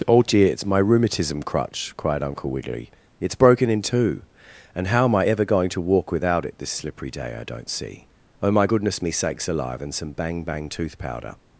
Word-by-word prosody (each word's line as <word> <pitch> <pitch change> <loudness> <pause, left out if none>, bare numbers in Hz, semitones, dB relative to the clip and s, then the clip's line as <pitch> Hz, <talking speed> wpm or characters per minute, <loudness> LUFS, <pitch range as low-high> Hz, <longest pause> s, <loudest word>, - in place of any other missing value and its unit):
"Oh, 120 +1 +8
dear! 105 -4 +5
It's - - -6
my 95 -1 +2
rheumatism 100 -8 +2
crutch," - - -4
cried 75 -2 -2
Uncle 70 -1 -5
Wiggily. 65 -1 -7 0.3
"It's - - -3
broken 125 -1 +7
in 110 -1 +1
two, 120 +1 0 0.5
and 90 +2 -4
how 120 +4 +4
am 120 -4 +4
I 95 - +3
ever 110 -1 +2
going 95 -2 +2
to 95 - -3
walk 90 +1 +1
without 85 0 0
it - - -10
this - - -6
slippery 70 - -7
day - - -8
I - - -10
don't - - -11
see. - - -7 0.3
Oh, 100 - +2
my 100 -1 +5
goodness 105 -3 0
me 85 -2 -2
sakes 85 - -2
alive 60 +2 -4
and 70 0 -8
some 75 -3 -5
bang 85 +2 -5
bang 75 -2 -6
tooth 80 +2 -7
powder!" 65 0 -9
90 Hz, 210 wpm, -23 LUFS, 75-105 Hz, 0.5 s, Oh